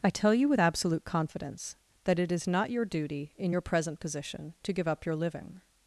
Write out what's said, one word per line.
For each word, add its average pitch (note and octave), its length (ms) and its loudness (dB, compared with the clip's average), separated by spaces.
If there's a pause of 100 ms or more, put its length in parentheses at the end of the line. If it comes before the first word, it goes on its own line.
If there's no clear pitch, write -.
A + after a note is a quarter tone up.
I G3+ 60 4
tell G#3+ 240 4
you C4 160 4
with C#4+ 100 4
absolute E3+ 460 2
confidence, - 720 -4 (280)
that F3+ 140 2
it F3 140 0
is F3 160 -2
not F#3 220 2
your A#3+ 160 -2
duty D3+ 500 -4
in F3+ 160 0
your F3 120 2
present E3 360 0
position D3+ 640 -8
to G3 120 -4
give E3+ 140 0
up D#3 200 -2
your D#3+ 80 0
living. E3+ 460 -4 (240)